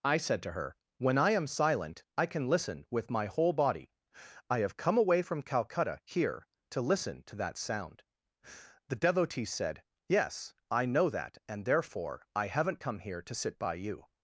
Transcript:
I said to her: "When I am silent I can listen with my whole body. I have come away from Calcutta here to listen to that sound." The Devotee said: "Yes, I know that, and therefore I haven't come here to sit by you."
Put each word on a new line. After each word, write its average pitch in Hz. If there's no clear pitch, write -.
I 143
said 123
to 87
her: 78
"When 131
I 175
am 190
silent 135
I 160
can 151
listen 123
with 117
my 107
whole 160
body. 120
I 123
have 98
come 190
away 180
from 165
Calcutta 120
here 113
to 135
listen 120
to -
that 98
sound." 101
The 135
Devotee 170
said: -
"Yes, -
I 120
know 143
that, 85
and 104
therefore 101
I 104
haven't 156
come 110
here 90
to -
sit -
by 87
you." 95